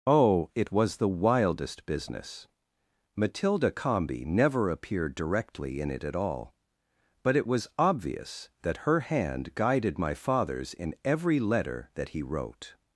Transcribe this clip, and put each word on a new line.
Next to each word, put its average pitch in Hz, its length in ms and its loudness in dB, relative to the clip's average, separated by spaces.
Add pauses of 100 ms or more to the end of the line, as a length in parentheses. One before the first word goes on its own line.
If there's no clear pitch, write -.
Oh, 110 480 6
it 107 160 0
was 104 260 2
the 107 100 2
wildest 92 760 2
business! 62 640 -8 (680)
Matilda 147 540 2
Comby 73 560 -2
never 117 440 2
appeared 80 440 -2
directly 78 680 -4
in 73 120 -2
it 64 120 -6
at 73 120 -6
all. 78 400 -4 (680)
But 131 140 2
it 143 100 2
was 120 220 0 (100)
obvious 117 720 -2 (140)
that 85 220 -2
her 156 160 2
hand 73 520 -2
guided 110 460 0
my 78 160 0
father's 71 580 -2
in 82 220 -6 (100)
every 156 340 0
letter 101 540 -2
that 71 160 -4
he 76 140 -6
wrote. 65 500 -6 (220)